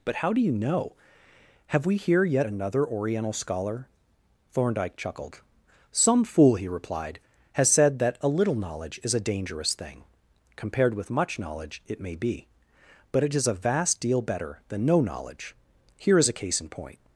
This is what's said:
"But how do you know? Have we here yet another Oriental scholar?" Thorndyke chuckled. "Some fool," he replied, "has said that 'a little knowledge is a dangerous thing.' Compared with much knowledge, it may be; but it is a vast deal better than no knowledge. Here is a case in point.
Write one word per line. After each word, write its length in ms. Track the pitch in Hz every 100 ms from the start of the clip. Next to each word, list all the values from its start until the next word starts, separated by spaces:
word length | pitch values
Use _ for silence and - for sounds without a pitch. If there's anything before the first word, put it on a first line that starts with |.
"But 120 | - -
how 160 | 170
do 80 | 226
you 100 | 214
know? 440 | 110 123 175 - _ _ _ _ _ _ _ _
Have 180 | 151
we 120 | 165 202
here 260 | - 175
yet 240 | 190 135
another 420 | 113 104 98 131 139
Oriental 460 | 110 107 110 110
scholar?" 560 | 104 - 92 101 113 131 _ _ _ _ _ _
Thorndyke 440 | - 123 107 90 -
chuckled. 440 | 90 - 73 - _ _ _ _ _
"Some 320 | - - 240
fool," 320 | 220 - 139
he 140 | 104 95
replied, 500 | 87 - 82 78 80 _ _ _
"has 180 | - 135
said 280 | - 147 135
that 200 | 120 -
'a 80 | 143
little 260 | 151 202
knowledge 460 | 120 90 78 80 -
is 120 | 120
a 160 | 123 104
dangerous 440 | 98 92 78 -
thing.' 300 | - 78 - - _ _ _ _
Compared 400 | - 107 131 127
with 160 | 104 98
much 280 | 123 175 -
knowledge, 440 | 87 78 78 - -
it 140 | 107
may 140 | 92
be; 320 | 82 117 101 _ _ _ _ - - _
but 120 | 131
it 120 | 147
is 120 | 143 123
a 160 | 92
vast 360 | 120 139 175 -
deal 220 | 120 123
better 400 | 110 92 80 69 _
than 160 | 101
no 160 | 127 170
knowledge. 560 | 113 64 65 - - - _ _ _ _
Here 220 | - 185
is 100 | 143
a 100 | -
case 220 | 98 -
in 80 | 78
point. 300 | - 71 - _